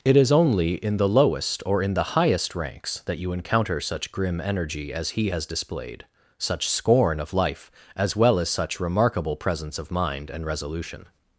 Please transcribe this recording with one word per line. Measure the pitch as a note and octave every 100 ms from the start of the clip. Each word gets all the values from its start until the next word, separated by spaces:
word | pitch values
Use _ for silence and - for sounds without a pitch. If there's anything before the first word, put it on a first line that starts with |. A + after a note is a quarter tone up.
It | C3+ C3+
is | B2
only | D3 E3 G2 E2
in | F2 G#2+ G#2
the | G2+
lowest | A2+ C#3 C#2 - -
or | - G2
in | G2
the | F2+ E2+ D#3+
highest | E3+ F#2 -
ranks | F2+ C#2+ C2+ - -
that | - E2
you | F2+
encounter | F2+ - A#2 G#2 D#2
such | - D#2+ -
grim | - F#2 E2+
energy | F2 G2 E2 D2+ C#2+
as | D#2+ D#2+
he | - G#2+
has | F2 D#2
displayed, | E2 - D#2+ B1 A#1 - _ _ _
such | - F2 -
scorn | - - B2+ F#2+ D#2
of | D2
life, | F#2 E2+ C#2 - - - -
as | G2 G#2
well | A#2+ A2+
as | E2+
such | - E2 -
remarkable | F2 F#2 A#2 - D#2 D2+
presence | - D#2+ D2+ D2
of | D#2
mind | F2 E2+ C#2 D2
and | E2 D#2+
resolution. | D#2 C#2+ E2 E2 E2 - _ _